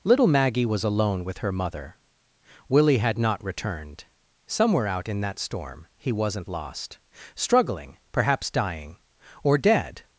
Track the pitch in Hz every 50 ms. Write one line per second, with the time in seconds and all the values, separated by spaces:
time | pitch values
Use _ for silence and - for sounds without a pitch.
0 | _ 180 240 269 262 185 147 139 135 131 113 123 123 113 107 98 104 107 104 104
1 | 107 104 98 92 87 92 92 - - 101 95 92 92 87 85 78 69 69 - _
2 | _ _ _ _ _ _ _ _ _ - - - _ - 127 147 151 151 139 113
3 | 110 117 107 110 117 113 104 - - 98 90 - - 101 90 80 76 76 73 -
4 | - _ _ _ _ _ _ _ _ - - - 220 233 196 135 110 101 95 92
5 | 92 - 104 101 104 101 95 - - - - 92 76 65 64 - 82 _ _ _
6 | - 135 113 104 107 107 101 101 87 - 90 82 76 67 - - - - - _
7 | _ _ _ - - - _ - - - - 254 208 139 101 80 73 67 - _
8 | _ _ - 135 107 131 139 - - - - 135 107 92 85 78 76 76 87 _
9 | _ _ _ _ - - - - - 143 143 143 123 202 220 147 85 65 - -
10 | - _ _